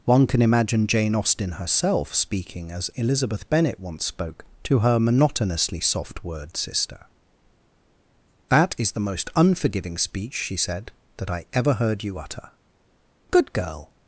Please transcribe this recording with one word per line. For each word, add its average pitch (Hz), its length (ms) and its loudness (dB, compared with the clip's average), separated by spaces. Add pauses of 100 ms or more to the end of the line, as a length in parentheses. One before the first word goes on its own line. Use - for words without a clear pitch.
One 131 200 8
can 123 160 2
imagine 113 460 4
Jane 107 280 2
Austen 98 380 -2
herself 90 600 -2
speaking 87 580 -6
as 87 240 -6
Elizabeth 117 540 -2
Bennet 156 300 2
once 87 260 -8
spoke - 400 -8 (180)
to 131 160 2
her 117 200 4
monotonously 113 840 2
soft - 420 -4
word 78 320 -10
sister. - 520 -8 (1400)
"That 151 300 2
is 113 140 -2
the 110 80 -4
most 98 340 -4
unforgiving 98 600 2
speech," 104 380 -6
she - 220 -6
said, 87 360 -6 (240)
"that 92 120 -6
I 87 240 -6
ever 127 220 2
heard 110 280 0
you 98 140 -6
utter. - 340 -12 (800)
Good 359 220 4
girl!" 78 400 -6 (140)